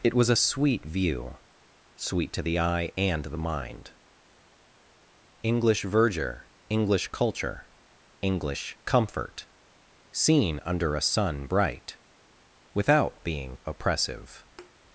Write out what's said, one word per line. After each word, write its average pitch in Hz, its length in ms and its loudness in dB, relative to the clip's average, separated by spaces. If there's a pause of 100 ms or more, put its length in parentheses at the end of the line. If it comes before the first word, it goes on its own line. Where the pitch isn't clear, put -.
It 117 120 2
was 123 160 4
a 120 40 6
sweet 135 520 0
view, 76 500 -2 (580)
sweet - 380 -2
to 92 100 -4
the 82 160 0
eye 85 380 0
and 87 280 0
the 78 200 -6
mind. 76 460 -6 (1500)
English 113 420 2
verdure, 90 640 0 (240)
English 104 380 2
culture, - 600 -4 (540)
English 78 640 -2
comfort, - 640 -2 (600)
seen 107 540 2
under 82 300 0
a 73 80 -2
sun 78 440 -2
bright, 85 520 0 (760)
without 110 520 2
being 69 420 -6
oppressive. - 800 -4 (480)